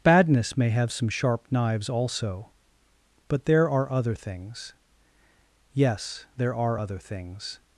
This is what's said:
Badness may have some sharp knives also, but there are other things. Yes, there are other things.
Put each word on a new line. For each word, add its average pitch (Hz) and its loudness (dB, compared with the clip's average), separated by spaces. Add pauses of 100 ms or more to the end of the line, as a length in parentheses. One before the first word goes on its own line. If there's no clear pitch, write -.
Badness 165 6
may 120 2
have 117 0
some 117 -2
sharp 120 -2
knives 113 0
also, 117 -4 (760)
but 143 -2
there 160 4
are 135 0
other 120 0
things. 95 -12 (1000)
Yes, 127 -2 (120)
there 123 -2
are 117 -2
other 101 -6
things. 92 -12 (200)